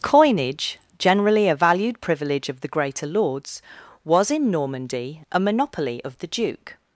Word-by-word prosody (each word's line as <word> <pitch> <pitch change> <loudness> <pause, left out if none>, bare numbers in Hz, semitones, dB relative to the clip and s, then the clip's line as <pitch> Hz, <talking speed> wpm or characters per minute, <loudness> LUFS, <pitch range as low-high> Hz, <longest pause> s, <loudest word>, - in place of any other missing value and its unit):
Coinage, 205 - +4 0.2
generally 205 +2 +4
a 160 - +4
valued 180 - +2
privilege 145 -4 -2
of 130 -2 -8
the - - -6
greater 145 -1 -3
lords, 145 -5 -3 0.4
was 175 - +3
in 295 -4 +1
Normandy 135 - -5
a 180 - +2
monopoly 195 - -1
of 125 - -11
the 180 - -10
duke. 215 +6 -5
165 Hz, 145 wpm, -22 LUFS, 140-205 Hz, 0.4 s, Coinage